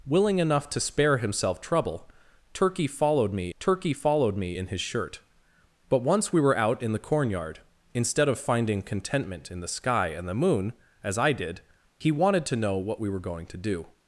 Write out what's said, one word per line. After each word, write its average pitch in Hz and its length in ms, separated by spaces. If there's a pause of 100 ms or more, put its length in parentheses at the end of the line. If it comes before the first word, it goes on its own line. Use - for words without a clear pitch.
Willing 190 340
enough 151 320
to - 80
spare 147 400
himself 101 420
trouble, 127 480 (440)
Turkey 185 340
followed 143 440
me 90 280
Turkey 180 340
followed 139 440
me 87 220
in 92 120
his 95 120
shirt. - 400 (720)
But 131 120
once 190 300
we 170 80
were 139 160
out 113 260
in 113 100
the 107 60
cornyard, 98 600 (340)
instead 123 340
of 131 140
finding 113 400
contentment 95 680
in 90 100
the 87 80
sky 110 400
and 82 180
the 90 80
moon, 120 380 (300)
as 98 160
I 139 160
did, 87 260 (380)
he 156 120
wanted 170 360
to 131 100
know 101 220
what 98 220
we 104 100
were 98 100
going 87 260
to - 120
do. 90 280 (220)